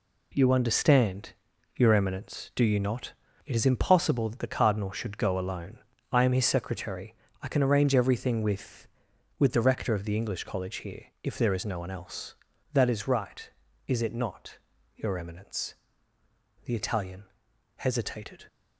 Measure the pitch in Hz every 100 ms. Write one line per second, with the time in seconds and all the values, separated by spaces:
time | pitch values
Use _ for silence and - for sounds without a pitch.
0 | _ _ _ - 131 127 120 - - 139
1 | 107 95 - - _ _ _ - 120 107
2 | 95 92 - - - - 113 104 101 120
3 | - - _ _ - 117 131 127 - 180
4 | - 120 113 98 107 - 117 104 98 -
5 | 107 104 104 92 92 90 85 107 _ _
6 | _ 123 127 127 123 131 - 110 - 92
7 | 101 _ _ _ 135 147 139 143 143 131
8 | 123 123 127 113 107 98 - - - _
9 | _ _ _ _ 143 127 117 127 - 107
10 | 104 107 113 90 - 98 92 - 101 92
11 | - _ 143 - 113 95 107 87 87 92
12 | 92 - - - _ _ _ 143 123 110
13 | 131 120 101 - - _ _ _ - 120
14 | 113 117 113 - - - _ _ _ -
15 | 107 90 85 85 - - - - _ _
16 | _ _ _ _ _ _ - 113 - 110
17 | 95 92 - _ _ _ _ _ 131 123
18 | 107 110 107 180 - _ _